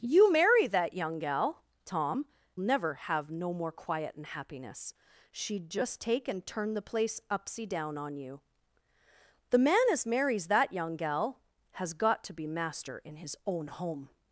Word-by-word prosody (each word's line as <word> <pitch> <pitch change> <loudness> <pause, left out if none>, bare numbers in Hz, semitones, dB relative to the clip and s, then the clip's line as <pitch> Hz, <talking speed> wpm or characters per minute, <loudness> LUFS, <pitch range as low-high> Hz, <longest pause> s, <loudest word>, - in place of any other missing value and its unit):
You 360 - +8
marry 425 +8 +8
that 170 -2 +1
young 160 -3 -3
gal, 155 - -1 0.2
Tom, 280 +3 -1 0.3
never 190 - +1
have 155 0 -2
no 175 +2 -4
more 165 -2 -4
quiet 155 -1 -5
and 150 0 -12
happiness. 140 -3 -10 0.4
She'd 195 -6 -5
just 235 +7 -2
take 235 +3 -1
and 185 -2 -4
turn 215 +1 -4
the 210 - -2
place 220 +1 -1
upsy 205 +3 -4
down 155 -5 -4
on 145 0 -7
you. 135 +1 -11 1.1
The 245 - +8
man 300 +11 +7
as 255 -8 0
marries 235 - +1
that 210 +2 +4
young 165 -2 -3
gal 165 - -2 0.3
has 180 -3 -5
got 220 +7 +2
to - - -10
be 155 -1 -7
master 160 -1 -5
in 155 -1 -15
his 155 -3 -8
own 170 -6 -3
home. 150 -3 -7
175 Hz, 170 wpm, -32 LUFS, 155-225 Hz, 1.1 s, You